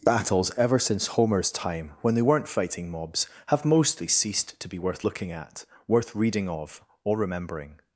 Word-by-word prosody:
Battles 95 Hz, -1 st, +3 dB
ever 125 Hz, +2 st, +4 dB
since 110 Hz, -4 st, +1 dB
Homer's 110 Hz, -6 st, +2 dB
time, 80 Hz, -4 st, -5 dB
when 115 Hz, -1 st, +2 dB
they 115 Hz, -, +3 dB
weren't 145 Hz, +3 st, +3 dB
Fighting 85 Hz, -1 st, -4 dB
Mobs, 80 Hz, -1 st, -2 dB, 0.2 s
have 150 Hz, +1 st, +1 dB
mostly 155 Hz, 0 st, +4 dB
ceased 105 Hz, -1 st, +2 dB
to -, -, -9 dB
be 90 Hz, -1 st, -9 dB
worth 90 Hz, +3 st, -4 dB
looking 100 Hz, -4 st, -4 dB
at, 80 Hz, -2 st, -12 dB, 0.2 s
worth 115 Hz, +1 st, +1 dB
reading 105 Hz, -2 st, 0 dB
of, 80 Hz, -3 st, -9 dB, 0.2 s
or 105 Hz, +1 st, 0 dB
remembering. 85 Hz, -7 st, -6 dB
100 Hz, 175 wpm, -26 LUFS, 85-115 Hz, 0.2 s, ever